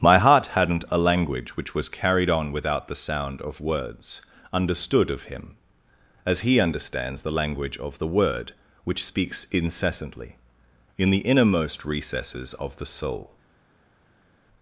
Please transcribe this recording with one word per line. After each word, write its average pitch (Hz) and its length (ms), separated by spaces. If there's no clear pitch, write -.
My 87 140
heart 127 300
hadn't 87 420
a 87 80
language 85 580
which - 200
was 76 120
carried 92 400
on 78 240
without 73 360
the 73 80
sound 71 460
of 73 200
words, 69 640
understood 90 600
of 67 140
Him, - 320
as 90 140
He 123 200
understands 69 640
the 76 120
language 73 460
of 71 200
the 82 80
Word, 82 460
which - 200
speaks - 480
incessantly 82 840
in 95 100
the 98 100
innermost 101 640
recesses 65 720
of 69 220
the - 80
soul. 60 460